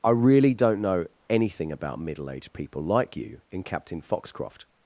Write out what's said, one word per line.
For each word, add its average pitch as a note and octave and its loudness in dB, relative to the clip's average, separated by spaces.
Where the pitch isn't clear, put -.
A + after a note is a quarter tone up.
I A2+ 4
really C3 6
don't A2 2
know F#2 0
anything G#2+ 0
about C#2+ -8
middle D2+ -8
aged C2 -14
people D2 -10
like G#2 0
you A2 -12
in F#2 -8
Captain - -8
Foxcroft. - -8